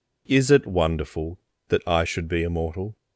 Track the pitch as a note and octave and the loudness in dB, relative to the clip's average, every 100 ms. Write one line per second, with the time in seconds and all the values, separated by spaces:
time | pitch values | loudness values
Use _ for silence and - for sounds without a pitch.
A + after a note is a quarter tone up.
0 | _ _ - C3+ C3 C#3 A#2 F2+ D#2+ D#2+ | _ _ 0 0 6 4 4 0 0 0
1 | D#2 E2 D#2+ F2 _ _ _ E2+ - E2+ | -4 -8 -8 -10 _ _ _ -2 0 0
2 | E2 - D#2+ E2+ E2+ E2+ D#2+ D#2+ G2+ - | 0 -6 -4 -4 -2 -4 -4 -6 -10 -12
3 | _ | _